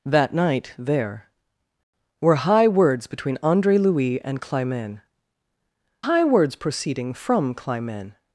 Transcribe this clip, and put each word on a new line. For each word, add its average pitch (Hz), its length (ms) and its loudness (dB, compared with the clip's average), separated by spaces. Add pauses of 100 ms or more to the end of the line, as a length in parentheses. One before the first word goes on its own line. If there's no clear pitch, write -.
That 139 280 2
night 160 460 -2
there, 123 500 -4 (920)
were 160 140 4
high 202 320 4
words 180 380 4
between 135 380 -6
Andre 196 340 4
Louis 147 440 2
and 135 200 -8
Climene, 123 600 -4 (1000)
high 339 220 0
words 202 320 4
proceeding 131 600 -6
from 151 400 -2
Climene. 113 580 -8 (220)